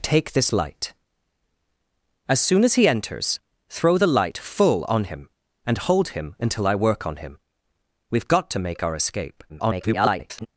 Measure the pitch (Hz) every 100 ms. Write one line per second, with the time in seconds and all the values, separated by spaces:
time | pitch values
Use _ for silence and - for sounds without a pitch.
0 | - 156 - 135 123 104 76 _ - _
1 | _ _ _ _ _ _ _ _ _ _
2 | _ _ - 135 - 190 240 247 196 113
3 | - - - - _ _ _ - 165 180
4 | 190 123 90 - - - 196 98 - 110
5 | 95 73 71 _ _ _ - 117 - 185
6 | 180 - 76 - 117 - 98 101 107 104
7 | 85 73 71 69 _ _ _ _ _ _
8 | _ 117 - 170 - 98 90 85 85 80
9 | - - 78 _ - 78 113 95 110 110
10 | 120 95 - - -